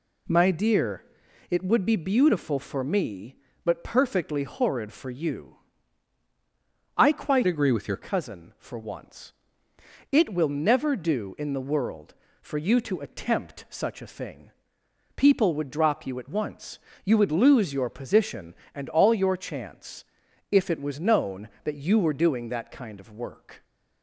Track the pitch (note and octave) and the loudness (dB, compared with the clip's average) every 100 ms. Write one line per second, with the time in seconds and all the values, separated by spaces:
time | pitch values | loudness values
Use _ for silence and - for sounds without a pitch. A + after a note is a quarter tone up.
0 | _ _ - E3+ F#3 D#3+ A3 G#3 A#2 F#2 | _ _ 0 2 2 2 2 2 0 -4
1 | _ _ _ _ _ F3 F3+ A3+ F#3 G#3+ | _ _ _ _ _ -4 2 0 2 -2
2 | D#3+ G#3+ D4 G3+ - C#3 - C#3 C3 G3+ | 0 2 4 2 -2 -6 -4 -6 -2 -2
3 | C#3 G2 A2 _ _ _ - - - B3 | -2 -6 -12 _ _ _ -2 -2 0 0
4 | C#4 F#3+ D#3+ D3 C#3 - A#3 C3 G#2+ - | 2 -2 -2 -4 -4 -2 -2 0 -6 -8
5 | C3 B2+ D#3+ G#2 C#2 _ _ _ _ _ | -10 -4 -4 -4 -10 _ _ _ _ _
6 | _ _ _ _ _ _ _ _ _ - | _ _ _ _ _ _ _ _ _ 2
7 | A#3+ D4+ - C4 F#3+ D#3 C#3+ A2+ - G2 | 4 2 0 2 2 2 2 2 -2 -6
8 | - F#3+ D3 F2+ E2+ _ - A#2 A2 E2+ | -2 -4 -4 -14 -16 _ -12 -10 -8 -10
9 | - - - _ _ _ _ _ - - | -12 -20 -20 _ _ _ _ _ -20 -20
10 | _ C#4 E4 F3+ D3+ C#3+ E3+ B3 D4+ B3 | _ 2 2 2 0 2 2 2 2 0
11 | E3 C3+ G2 - D3 C#3 C3+ D3 A#2 D#2+ | 0 0 -2 -6 -4 -4 -2 -2 -2 -6
12 | D#2 _ _ _ - D3+ D#3+ A#3+ A#3+ E3 | -16 _ _ _ -8 -4 2 0 0 -8
13 | C#3 - - G3 F2 - - - B2+ - | -8 -8 -2 -2 -2 -18 -18 -6 -6 -6
14 | A#2 - A#2 D2 D2 _ _ _ _ _ | -16 -10 -10 -10 -20 _ _ _ _ _
15 | _ - F#3 - G3+ D3 C#3+ C#3 D#3 D#3 | _ 4 4 6 2 0 -4 2 2 2
16 | C3+ B2+ B2+ F#3+ E3+ E2 - - _ - | -6 -6 -4 -4 -4 -8 -16 -18 _ -10
17 | - G#3+ F#3 D#3 C4+ C4+ F3 C#3 B2 - | 2 4 4 4 6 6 4 -2 -4 -6
18 | C3 G#3 - A2 E2+ - - C#3+ C#3 D#3+ | 2 2 2 -8 -12 -18 -14 -10 -2 4
19 | G#3 A3 F#3+ F#3 - C#3+ F#2+ - - - | 4 4 0 -2 -6 -8 -8 -14 -18 -18
20 | - _ _ _ _ G3 - E3 C#3+ C#3 | -20 _ _ _ _ 2 2 -2 -2 -2
21 | F#3 G3+ G#2 F#2+ G#2+ _ - D3 D3 A3 | 2 2 0 -6 -12 _ -6 -4 2 2
22 | E3 C#3 E3+ B2+ A#2+ A#2+ - - A#2 G2+ | 2 2 2 2 -4 -6 -6 -12 -12 -12
23 | G2 G#2+ A2+ D2+ - - _ _ _ _ | -14 -10 -10 -10 -20 -20 _ _ _ _